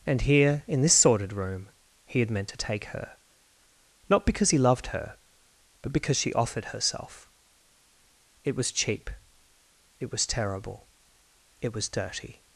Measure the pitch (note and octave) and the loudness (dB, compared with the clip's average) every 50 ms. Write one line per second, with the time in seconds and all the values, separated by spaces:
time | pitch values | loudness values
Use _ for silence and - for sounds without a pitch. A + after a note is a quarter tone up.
0 | - - C#3 A#2+ A2 B2 C#3+ C#3+ C#3+ C#3+ D3 D3 - - E3 C3 C#3 E3 - - | 0 0 0 0 4 4 6 6 6 4 2 0 -2 -2 0 2 4 6 6 8
1 | - D3+ A2+ G2+ G#2 F#2 G#2 G2+ F#2+ F#2+ F#2+ F#2 F#2+ - _ _ _ _ _ _ | 8 8 6 4 0 -6 -6 -6 -6 -6 -6 -8 -10 -14 _ _ _ _ _ _
2 | _ - - C3 A#2 A2 A2+ G2 G2 - - - - - G#2+ G#2+ - - - - | _ -2 0 0 0 0 -2 -4 -4 -6 -8 -8 -6 -6 -6 -6 -6 -10 -10 -10
3 | - - - _ _ _ _ _ _ _ _ _ _ _ _ _ _ _ _ _ | -10 -12 -16 _ _ _ _ _ _ _ _ _ _ _ _ _ _ _ _ _
4 | _ - B3+ B3+ - - G3+ - G#3 - - C#3+ B2+ B2 B2+ - - - - - | _ 2 2 4 4 0 0 2 2 2 4 6 6 6 4 4 0 -8 -8 -8
5 | - - - _ _ _ _ _ _ _ _ _ _ _ _ _ - - C#3+ D3+ | -8 -8 -14 _ _ _ _ _ _ _ _ _ _ _ _ _ -10 -4 -4 -2
6 | - - C3+ - - B2 - - A#2 - - A#2 G#2 - - A2 - - - - | 0 0 -2 0 -2 0 0 0 -2 0 -4 -8 -8 -8 -8 -4 -4 -4 -4 -6
7 | - - - - - _ _ _ _ _ _ _ _ _ _ _ _ _ _ _ | -12 -14 -16 -20 -20 _ _ _ _ _ _ _ _ _ _ _ _ _ _ _
8 | _ _ _ _ _ _ _ _ _ C#3+ B2+ - B2+ - - - - - G#2+ - | _ _ _ _ _ _ _ _ _ -4 -4 -2 -4 -2 -2 -2 -2 -2 -4 -4
9 | - - - - _ _ _ _ _ _ _ _ _ _ _ _ _ _ _ _ | -6 -12 -12 -12 _ _ _ _ _ _ _ _ _ _ _ _ _ _ _ _
10 | C3 - - A2 - - - A#2+ G#2+ G2+ G2 G2 G2+ F#2+ G2 - - - _ _ | -10 -6 -4 -4 -4 -2 -2 -2 -2 -2 -4 -6 -8 -12 -14 -14 -18 -20 _ _
11 | _ _ _ _ _ _ _ _ _ _ _ _ - A#2+ A2+ A2 G#2 - - A2+ | _ _ _ _ _ _ _ _ _ _ _ _ -8 -6 -4 -6 -8 -4 -4 -6
12 | F#2+ - - - - G#2 - _ _ _ _ | -6 -6 -8 -10 -12 -12 -18 _ _ _ _